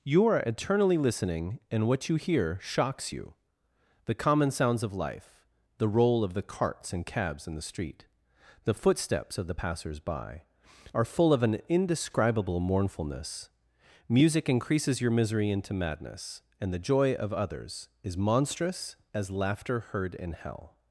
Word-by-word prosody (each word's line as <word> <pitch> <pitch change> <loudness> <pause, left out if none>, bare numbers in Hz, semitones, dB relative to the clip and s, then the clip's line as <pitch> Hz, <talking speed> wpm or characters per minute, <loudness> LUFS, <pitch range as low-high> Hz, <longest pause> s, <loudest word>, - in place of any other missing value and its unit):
You 170 +9 +6
are 220 -3 +5
eternally 185 - +3
listening, 100 - -1
and 110 -1 +1
what 130 +1 +1
you 165 - +3
hear 140 - +1
shocks - - -2
you; - - -11 0.7
the 115 - -1
common 150 -1 +4
sounds 120 -3 +2
of 105 - -5
life, 95 - -8 0.3
the 110 - +2
roll 120 +1 +5
of 90 -4 -2
the - - -2
carts - - -4
and 85 -1 -4
cabs 85 -2 -4
in 80 - -7
the 75 0 -7
street, - - -9 0.6
the - - 0
footsteps - - +1
of - - -5
the - - -6
passers 80 -2 -6
by, - - -8 0.5
are 115 0 0
full 165 -3 +6
of 135 - +4
an 110 -3 +2
indescribable 120 - +2
mournfulness; 90 -6 -2 0.6
music 155 +4 +5
increases 140 +1 +2
your 120 - +3
misery 110 -2 +2
into 100 0 -3
madness, 85 -10 -6 0.2
and 100 -3 -3
the 90 -1 -6
joy 135 0 +4
of 105 +1 -4
others 95 -8 -5
is 90 -1 -6
monstrous 140 - 0 0.2
as 100 -2 -3
laughter 100 +6 -2
heard 95 -4 -5
in 90 -2 -8
hell. - - -13
110 Hz, 160 wpm, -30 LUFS, 95-140 Hz, 0.7 s, You